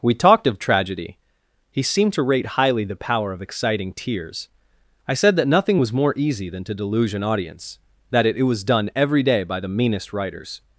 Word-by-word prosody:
We 120 0 +2
talked 195 -2 +6
of 120 -7 0
tragedy. 95 -3 -1 0.5
He 135 - -2
seemed 200 +9 +2
to 150 - 0
rate 130 -1 -1
highly 130 -5 +2
the 100 0 -8
power 105 +1 -2
of 95 0 -11
exciting 100 -1 -3
tears 90 -2 -7 0.6
I 135 - -1
said 195 +8 +4
that 165 - +2
nothing 190 +4 +3
was 120 -3 0
more 140 +2 +2
easy 140 -11 -2
than 95 0 -10
to 105 - -6
deluge 105 +2 -2
an 100 0 -4
audience, 100 -7 -5 0.3
that 120 -2 +3
it 110 - +2
it 130 - 0
was 120 -6 0
done 110 -2 +1
every 145 +1 +2
day 130 -7 +2
by 95 +1 -5
the 95 0 -8
meanest 105 -1 -2
writers. 100 -2 -7
115 Hz, 205 wpm, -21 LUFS, 100-135 Hz, 0.6 s, talked